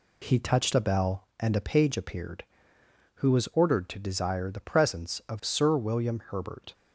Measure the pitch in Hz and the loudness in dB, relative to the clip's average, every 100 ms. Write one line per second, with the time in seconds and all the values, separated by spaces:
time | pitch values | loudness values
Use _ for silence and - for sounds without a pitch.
0 | _ _ - 123 - 131 - 131 107 95 | _ _ 0 0 2 0 2 0 2 2
1 | 92 95 _ - 113 104 - 151 151 113 | 0 -2 _ -4 0 0 2 2 2 -2
2 | - 90 87 90 - _ _ _ _ _ | -6 -8 -8 -12 -16 _ _ _ _ _
3 | _ _ 135 127 - - 170 113 90 101 | _ _ 2 2 2 2 4 2 -2 -8
4 | 98 92 92 92 92 98 - 165 151 87 | -6 -2 -2 -2 -4 -8 0 2 2 0
5 | 85 - - 113 - - 147 156 107 117 | -8 -10 -8 -8 -6 0 2 2 0 0
6 | 120 113 - 98 90 95 - - _ | 0 -4 -6 -6 -6 -12 -16 -20 _